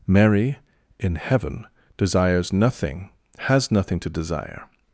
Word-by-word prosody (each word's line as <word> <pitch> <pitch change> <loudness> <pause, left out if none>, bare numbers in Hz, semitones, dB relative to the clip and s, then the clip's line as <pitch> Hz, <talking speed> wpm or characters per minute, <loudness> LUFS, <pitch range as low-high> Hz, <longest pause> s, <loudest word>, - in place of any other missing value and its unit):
Mary 105 +7 +5 0.4
in 90 -3 -2
heaven 80 - -2 0.3
desires 90 -2 +2
nothing, 100 -3 0 0.3
has 135 -1 +2
nothing 95 -5 +1
to 90 - -7
desire. 80 0 -7
95 Hz, 110 wpm, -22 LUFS, 85-110 Hz, 0.4 s, Mary